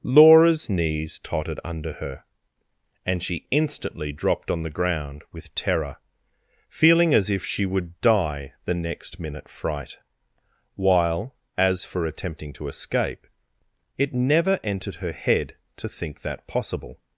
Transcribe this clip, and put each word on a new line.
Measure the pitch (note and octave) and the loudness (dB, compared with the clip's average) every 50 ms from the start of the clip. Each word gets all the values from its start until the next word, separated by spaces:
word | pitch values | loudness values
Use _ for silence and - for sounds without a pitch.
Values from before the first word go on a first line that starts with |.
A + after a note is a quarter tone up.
| - | -4
Laura's | B2+ B2+ D3 D#3 D#3+ D#3+ D#3+ E3 E3+ E3 D#3 - - | 6 8 8 10 10 10 8 8 6 2 0 -2 -2
knees | G2+ F2 E2 D#2+ D#2 D#2 D#2 D#2 - - | 0 0 2 0 0 -2 -4 -6 -8 -12
tottered | - - - D#2 D2+ D#2+ D2+ - - | -8 -4 -4 -4 -2 -4 -6 -6 -6
under | D#2+ E2+ D#2+ D#2 D#2+ D2 | -6 -6 -4 -6 -6 -6
her, | - D#2+ C#2+ C2 C#2 _ _ _ _ _ _ _ _ _ _ _ _ _ _ _ _ _ | -6 -8 -8 -8 -10 _ _ _ _ _ _ _ _ _ _ _ _ _ _ _ _ _
and | F2+ F#2 F2+ | -2 -2 -2
she | - - F2 D#2+ _ _ | -2 -4 -6 -6 _ _
instantly | - D3 D#3 D3 - - - - - D#2+ D#2 D2+ | 0 0 0 0 -4 -6 -6 -8 -6 -4 -6 -6
dropped | D2 D2+ - F#2+ F2 - _ - | -6 -2 0 0 0 0 _ -4
on | F2 E2+ D#2+ | -2 -2 -2
the | D#2+ | -4
ground | D2+ F2 F2 F2+ E2+ D#2 D2 C#2+ C#2+ C#2+ - _ | -2 -2 -2 0 0 -2 -4 -6 -10 -12 -14 _
with | - E2 - - _ | -12 -12 -12 -8 _
terror, | - - G2 F2+ E2 D2+ C#2+ C2 - _ _ _ _ _ _ _ _ _ _ _ _ _ _ | -4 -2 0 0 0 0 -4 -8 -14 _ _ _ _ _ _ _ _ _ _ _ _ _ _
feeling | - - D#3 D#3+ E3 E3 E3+ E3 C#3+ | -2 2 4 4 6 6 4 4 4
as | A2 F#2 G#2 | 4 4 2
if | G2+ F#2+ - | -2 -2 -2
she | - - - G2+ | -4 -2 -2 -2
would | F#2 F#2 F#2+ F2+ E2 E2+ _ | 0 0 -2 -2 -4 -10 _
die | - A#2 A2 G2+ E2+ D#2 D2 C#2+ C#2 C2+ _ _ _ | 2 4 4 4 2 0 -2 -6 -8 -10 _ _ _
the | - F2 | -2 -2
next | F2 E2 E2 D#2 - - - - - | -2 -2 -4 -6 -6 -8 -10 -8 -6
minute | E2 D#2 D2 D2 - | -8 -6 -6 -8 -12
fright, | - - - - E2 D2+ C#2+ C#2 - - _ _ _ _ _ _ _ _ _ _ _ _ _ _ _ _ | -14 -16 -6 -4 -2 -2 -2 -6 -10 -14 _ _ _ _ _ _ _ _ _ _ _ _ _ _ _ _
while, | - F#2+ F#2+ F#2 F2 E2+ E2+ E2 E2+ A2 C3+ _ _ _ _ _ | 0 4 4 6 6 4 2 0 -2 -4 -6 _ _ _ _ _
as | - F#2+ F#2+ F#2+ F2+ - | 0 2 2 2 0 -4
for | - - F2+ E2 | -6 -4 -2 -2
attempting | D#2+ D#2 - - F2 D#2 - D2+ D2 | -2 -4 -4 -6 -6 -6 -6 -10 -10
to | C#2+ - D#2 | -8 -8 -8
escape, | C#2+ - - - _ - B2+ G#2+ C#2+ B1 _ _ _ _ _ _ _ _ _ _ _ _ _ _ _ _ | -8 -6 -8 -8 _ -2 -2 -2 -2 -6 _ _ _ _ _ _ _ _ _ _ _ _ _ _ _ _
it | - C#3 C#3+ - | -4 -4 -2 0
never | B2 B2 C3+ D3 E3 E3+ F#3+ G3 - - | 0 2 2 2 2 2 2 -2 -2 -2
entered | G2+ G2 F#2+ - G2+ F2 | -4 -4 -4 -4 -6 -6
her | - G2 E2+ | -4 -6 -6
head | D#2+ - - C3 A2+ E2+ D2 - - _ _ _ _ | -6 -4 0 0 2 2 0 -4 -10 _ _ _ _
to | - - G#2+ | -10 -10 -10
think | - - E2+ D#2 D2 - | -6 -6 -8 -8 -8 -8
that | - D#2+ C#2+ - _ | -8 -8 -8 -8 _
possible. | - - B2 A#2 - - D#2 C#2 B1 B1+ _ _ _ _ | -4 -4 -4 -2 -2 -6 -8 -8 -12 -16 _ _ _ _